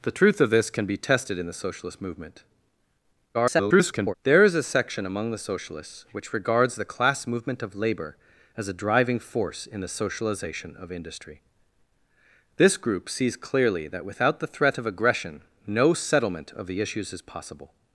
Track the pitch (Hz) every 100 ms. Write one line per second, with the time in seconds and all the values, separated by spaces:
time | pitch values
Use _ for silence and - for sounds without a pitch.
0 | - - 208 202 123 113 107 - 101 101
1 | - 127 - 90 85 85 95 - 87 -
2 | 92 82 78 - _ _ _ _ _ _
3 | _ _ _ 117 120 165 202 185 190 -
4 | 104 95 135 160 208 170 131 135 117 -
5 | 95 98 113 110 - 92 - 80 - -
6 | - 104 - 110 95 117 127 110 101 -
7 | 123 139 - 120 123 127 107 98 113 107
8 | 78 - _ _ _ - 98 87 104 117
9 | 123 120 - 120 90 - - 104 90 -
10 | 104 - 110 101 82 - 87 82 90 90
11 | 80 - - 73 _ _ _ _ _ _
12 | _ _ _ _ _ - 185 - 117 92
13 | - - 123 - - 135 120 87 78 90
14 | 95 98 127 151 156 - 143 131 113 92
15 | 117 120 87 76 _ _ - 107 143 170
16 | - 151 113 87 73 - 92 92 104 110
17 | 95 90 - 85 - 76 71 _ _